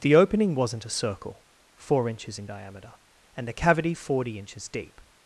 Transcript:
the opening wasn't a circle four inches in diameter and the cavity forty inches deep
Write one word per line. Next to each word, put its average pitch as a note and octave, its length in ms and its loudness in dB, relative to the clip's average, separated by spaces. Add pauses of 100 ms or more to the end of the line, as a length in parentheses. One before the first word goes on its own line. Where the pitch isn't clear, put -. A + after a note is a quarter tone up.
the C#3+ 140 6
opening G3 400 6
wasn't A#2 300 -2
a A2+ 40 -12
circle - 540 -6 (320)
four B2+ 340 0
inches A2 300 -10
in G2+ 100 -12
diameter G2 480 -16 (420)
and B2 120 -8
the A#2 60 -8
cavity E3 420 2
forty B2 420 -4
inches G2+ 320 -14
deep - 320 -12 (240)